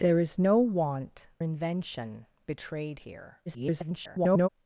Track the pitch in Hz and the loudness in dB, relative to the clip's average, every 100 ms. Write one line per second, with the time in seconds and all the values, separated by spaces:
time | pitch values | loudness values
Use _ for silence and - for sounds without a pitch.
0 | 180 170 165 - 185 220 247 180 151 135 | 6 4 2 2 4 6 4 2 0 -2
1 | 135 - - _ 165 156 165 175 - - | -8 -14 -20 _ -6 -2 -2 -4 -6 -8
2 | 113 110 113 _ - 147 - 156 151 147 | -10 -12 -18 _ -10 -10 -8 -8 -8 -10
3 | - 90 147 _ 180 120 139 160 160 175 | -14 -18 -18 _ -14 -6 -4 -2 -4 -8
4 | - 185 175 185 180 _ | -8 0 2 4 2 _